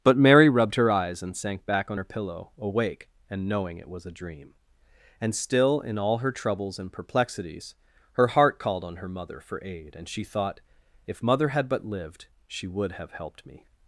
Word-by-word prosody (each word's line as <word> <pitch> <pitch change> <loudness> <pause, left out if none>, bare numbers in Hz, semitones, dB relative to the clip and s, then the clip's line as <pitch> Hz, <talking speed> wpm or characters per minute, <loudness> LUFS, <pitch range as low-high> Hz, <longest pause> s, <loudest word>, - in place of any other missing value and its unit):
But 130 0 +7
Mary 140 +3 +11
rubbed 115 -5 +3
her 120 -2 +4
eyes 90 -4 0
and 90 0 -9
sank 95 -3 -6
back 100 +1 -1
on 105 - -4
her 95 - -6
pillow, 95 -3 -9
awake, 105 +3 -3 0.2
and 95 0 -6
knowing 95 -5 -4
it - - -18
was 90 0 -13
a 90 - -12
dream; 80 -5 -14 0.7
and 110 -1 -2
still, 130 +5 +2
in 110 -5 -6
all 110 +3 0
her 135 +2 -1
troubles 100 -6 -5
and 95 0 -11
perplexities, 125 - -4 0.4
her 125 -1 +4
heart 145 +2 +5
called 90 -2 -3
on 85 -1 -11
her 95 +1 -11
mother 90 -2 -11
for - - -10
aid, 80 -6 -13
and 85 +1 -15
she 105 - -7
thought, 100 -1 -5 0.4
"If - - -10
mother 130 +6 +3
had 140 -2 -1
but 130 -2 -3
lived, 90 -6 -10 0.2
she 95 - -8
would 100 0 -4
have - - -12
helped - - -13
me." - - -22
100 Hz, 205 wpm, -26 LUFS, 90-120 Hz, 0.7 s, Mary